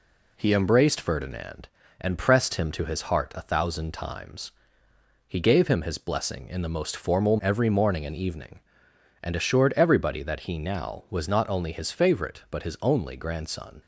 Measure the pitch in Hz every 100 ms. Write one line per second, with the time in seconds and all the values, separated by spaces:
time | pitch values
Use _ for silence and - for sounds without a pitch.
0 | _ _ _ _ 104 101 95 117 151 -
1 | - 78 67 - 50 - - _ _ _
2 | 92 90 - 127 - - 80 - 85 78
3 | - 82 69 - - 78 87 78 80 -
4 | - - 50 - - _ _ _ _ _
5 | _ _ _ 92 104 147 175 101 82 76
6 | - 71 - - 58 92 85 80 76 -
7 | - 90 104 107 98 104 113 101 107 87
8 | 73 78 92 78 - - _ _ _ _
9 | _ _ 85 85 - 127 139 - 165 117
10 | 78 - 71 76 - 82 80 98 55 52
11 | _ 92 80 104 110 95 85 78 - -
12 | 180 131 76 - - 76 82 - 117 147
13 | 71 65 80 82 80 - - 82